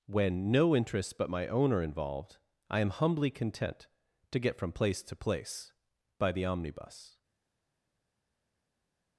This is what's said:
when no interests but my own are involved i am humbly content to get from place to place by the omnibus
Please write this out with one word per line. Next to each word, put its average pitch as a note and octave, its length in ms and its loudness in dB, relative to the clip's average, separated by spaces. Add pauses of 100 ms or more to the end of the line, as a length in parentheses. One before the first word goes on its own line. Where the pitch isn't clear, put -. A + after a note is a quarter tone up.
when G2 460 2
no D3+ 240 6
interests A2 380 0
but E2 160 -2
my F2+ 180 -2
own C3 240 2
are F#2+ 120 4
involved D2 560 -4 (300)
i G2+ 100 0
am G#2 100 2
humbly D3 420 0
content - 560 -6 (440)
to C3 80 -2
get A#2+ 180 0
from F2+ 140 -4
place G2+ 320 0
to - 120 -12
place - 580 -6 (440)
by F#2+ 140 2
the F2+ 140 -2
omnibus F2 720 -6 (2000)